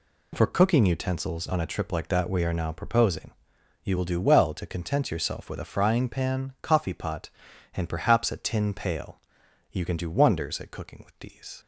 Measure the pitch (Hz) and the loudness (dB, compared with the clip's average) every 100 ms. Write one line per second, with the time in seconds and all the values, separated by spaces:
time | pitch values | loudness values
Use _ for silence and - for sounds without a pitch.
0 | _ _ _ - 110 - 185 147 98 82 | _ _ _ 0 2 4 6 6 6 4
1 | - 87 92 82 - 90 82 - - 87 | 0 -2 -2 -6 -2 -2 -2 -4 -2 -2
2 | - 92 90 92 85 85 80 80 - 117 | 0 0 0 0 0 0 -2 -6 -2 2
3 | 110 82 - _ _ _ _ _ - 90 | 2 0 -12 _ _ _ _ _ -2 -2
4 | 90 87 107 147 80 78 - 90 - 143 | 0 0 6 6 4 -2 -8 -8 -2 -2
5 | - 85 - 80 - 80 76 - 104 117 | -2 -4 -4 -6 -8 -8 -6 0 2 2
6 | 127 - 131 131 135 - - 151 - - | -2 -2 -2 -2 -6 -12 0 2 2 -6
7 | 82 78 - _ - - _ - 85 85 | -4 -6 -10 _ -20 -20 _ -6 -4 -2
8 | - 117 - - - 110 104 98 98 80 | 4 4 2 -6 -4 0 0 -2 -4 -4
9 | - - _ _ _ _ _ 95 85 82 | -8 -16 _ _ _ _ _ -4 -2 -2
10 | 85 90 143 82 71 - - - 85 - | -2 2 4 4 -2 -8 -10 -12 -14 -16
11 | - _ 107 - - - | -20 _ -16 -16 -18 -18